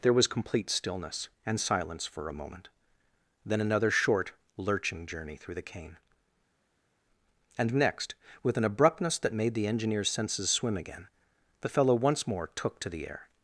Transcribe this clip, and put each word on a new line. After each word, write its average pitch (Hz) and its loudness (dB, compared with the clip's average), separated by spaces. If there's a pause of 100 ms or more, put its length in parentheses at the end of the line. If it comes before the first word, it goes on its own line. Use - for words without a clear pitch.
There 123 6
was 120 6
complete - -2
stillness - -6 (160)
and 110 0
silence 85 -2
for 78 -8
a 76 -6
moment, 76 -12 (760)
then 107 0
another 107 2
short - 2 (240)
lurching 95 -2
journey 78 -10
through - -14
the 87 -6
cane; 85 -14 (1600)
and 120 0
next, - 0 (280)
with 123 2
an 113 2
abruptness 151 4
that - -2
made 110 0
the 107 0
engineer's 110 0
senses 104 -2
swim 107 0
again, 92 -12 (520)
the - -4
fellow 131 6
once 135 2
more 90 -2
took - -4
to - -6
the 80 -6
air. 76 -14 (140)